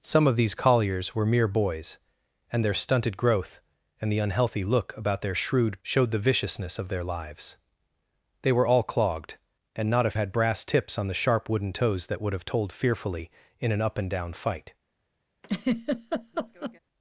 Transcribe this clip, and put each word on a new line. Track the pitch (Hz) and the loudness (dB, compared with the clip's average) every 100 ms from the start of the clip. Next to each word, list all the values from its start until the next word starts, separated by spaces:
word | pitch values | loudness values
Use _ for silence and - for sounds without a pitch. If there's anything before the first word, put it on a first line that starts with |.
Some | - 156 | 4 4
of | 147 | 6
these | 117 113 | 4 2
colliers | - 131 120 104 95 92 | 4 4 6 4 -2 -4
were | 110 107 | 0 2
mere | 120 110 | 4 2
boys, | 107 101 80 78 - _ _ _ _ _ | 2 0 -2 -6 -10 _ _ _ _ _
and | 120 | 0
their | 110 | 2
stunted | 98 - 127 117 98 | 0 2 0 0 0
growth | 120 107 - - _ _ _ _ | 2 2 0 -14 _ _ _ _
and | 110 | -2
the | 104 | 0
unhealthy | 104 98 120 104 | 0 2 0 0
look | 95 120 - - | 0 0 0 -4
about | 104 98 | -2 0
their | 101 95 | -2 -2
shrewd, | - 131 113 98 | 0 2 0 -2
showed | - 139 120 | -2 0 2
the | 110 | 2
viciousness | 110 123 101 - 90 - | 2 2 -2 -4 -4 -4
of | 95 | -4
their | 92 | -4
lives. | 87 85 78 73 - - _ _ _ _ _ _ _ _ | -4 -6 -8 -8 -10 -10 _ _ _ _ _ _ _ _
They | 135 | 0
were | 123 120 | 2 4
all | 123 | 2
clogged, | - - 104 82 80 - _ _ _ - | 2 0 0 -2 -10 -20 _ _ _ -4
and | 107 | 0
not | 120 113 | 2 2
a | |
had | 110 101 | 0 -2
brass | 117 113 113 | 0 0 0
tips | - 143 - - | 0 0 0 -4
on | 98 | -2
the | |
sharp | 90 - 113 - | -2 2 0 0
wooden | 110 98 | -2 -2
toes | - 120 95 - | 0 0 0 -4
that | 95 | -4
would | 104 | -4
have | 95 | -4
told | - 120 101 | -4 -4 -4
fearfully | - 123 113 101 87 82 _ _ _ | -2 0 0 -4 -6 -10 _ _ _
in | 117 | -2
an | 104 | 0
up | 110 - | 0 -2
and | 95 | -4
down | 92 87 | -4 -6
fight. | 87 117 85 - _ _ _ _ _ _ _ - 196 262 - - 285 - 320 - - 233 175 262 170 _ _ | -4 -4 -4 -10 _ _ _ _ _ _ _ -8 -4 -2 -4 -4 -6 -4 -8 -6 -8 -8 -12 -14 -14 _ _